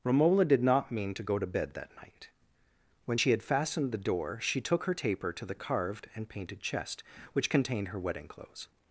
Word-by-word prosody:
Romola 160 +10 +6
did 140 -6 +5
not 130 +1 +4
mean 100 -4 -3
to 115 - -7
go 100 0 0
to 100 - -1
bed 90 - -3
that - - -11
night. - - -18 0.8
When 120 - -1
she 115 - +5
had 110 0 +3
fastened 145 0 0
the 110 - -2
door 100 +2 -2
she 135 - +1
took 170 +5 +1
her 185 -1 0
taper 110 - -2
to - - -9
the - - -6
carved 100 +5 -3
and 110 -1 -8
painted 100 -5 -10
chest - - -4 0.3
which - - +1
contained 120 -8 +1
her 100 +1 -7
wedding 90 -2 -5
clothes. - - -13
115 Hz, 210 wpm, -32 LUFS, 100-135 Hz, 0.8 s, Romola